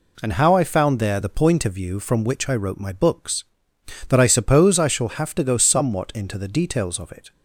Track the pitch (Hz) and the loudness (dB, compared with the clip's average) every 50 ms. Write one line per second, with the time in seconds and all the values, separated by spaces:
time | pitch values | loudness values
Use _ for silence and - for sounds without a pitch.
0 | _ _ _ - - 113 95 - 147 165 185 190 165 - - 165 147 147 135 113 | _ _ _ -10 -8 -6 0 2 4 4 4 4 2 2 2 2 2 2 2 0
1 | 113 104 101 101 92 92 - - 151 165 170 156 - 110 90 98 92 90 92 101 | 0 -2 -2 -2 -4 -4 -2 2 2 2 2 2 0 -4 -6 -6 -6 -6 -6 -8
2 | - - 127 113 107 117 139 - - - 131 113 98 95 - - 101 98 92 - | -4 -2 -2 -2 0 -2 -4 -4 -4 -4 -2 -2 -2 -4 -6 -6 -8 -10 -4 0
3 | 165 170 - _ _ - - - - _ _ _ _ _ _ _ _ - - - | 0 0 0 _ _ -10 -10 -10 -10 _ _ _ _ _ _ _ _ -20 -16 -16
4 | - - 135 123 127 120 - 123 107 - 131 147 175 202 185 175 160 156 - - | -2 2 4 4 6 6 4 2 2 4 6 6 6 6 4 2 0 -2 -2 -2
5 | 123 107 - - 156 - - - 147 127 123 113 - - - 135 147 127 104 92 | -4 -6 -4 -6 -8 -6 -4 -4 -2 0 0 2 2 2 2 2 0 0 -2 -4
6 | 95 - - 110 101 92 - 95 98 95 101 151 175 170 - 123 98 90 85 - | -6 -6 -8 -8 -8 -8 -8 -8 -8 -4 -2 -2 -2 -2 -2 -4 -4 -4 -6 -10
7 | 85 - - - _ - _ _ | -12 -14 -18 -20 _ -20 _ _